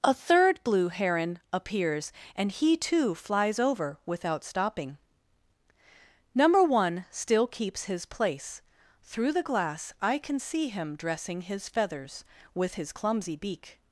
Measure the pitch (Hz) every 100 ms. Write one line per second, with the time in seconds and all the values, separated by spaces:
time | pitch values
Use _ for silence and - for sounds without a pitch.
0 | - 262 - 349 370 - 240 196 175 175
1 | 190 170 165 175 _ 185 - 202 170 151
2 | - - - - 202 - 311 320 - 339
3 | 254 160 - 202 208 214 254 233 147 147
4 | - 170 175 156 - 185 202 - 135 143
5 | _ _ _ _ _ _ _ _ _ -
6 | _ _ _ 247 311 381 349 240 180 175
7 | - - - 220 240 - 202 - - 180
8 | - - 208 139 - - _ _ _ _
9 | - - 254 330 320 233 165 156 - -
10 | 202 285 - 277 - 320 294 196 156 147
11 | 165 160 - 180 175 202 - 226 202 147
12 | 135 - - - - 180 180 - 147 -
13 | 214 226 175 151 202 165 - - _